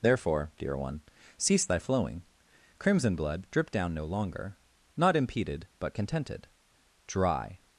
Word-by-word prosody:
"Therefore, 80 -11 +3
dear 70 0 -4
one, 70 +3 -6 0.4
cease 195 -1 +5
thy - - +2
flowing, 120 -9 -1 0.5
Crimson 170 - +4
Blood, 80 +4 -4
drip 160 +1 +2
down 85 -2 -1
no 75 -1 -5
longer, 95 +1 -5 0.4
Not 175 +1 +6
impeded, 115 - -2
but - - -5
contented. 130 +7 -4 0.6
Dry 95 0 0
95 Hz, 130 wpm, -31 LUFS, 80-130 Hz, 0.6 s, Not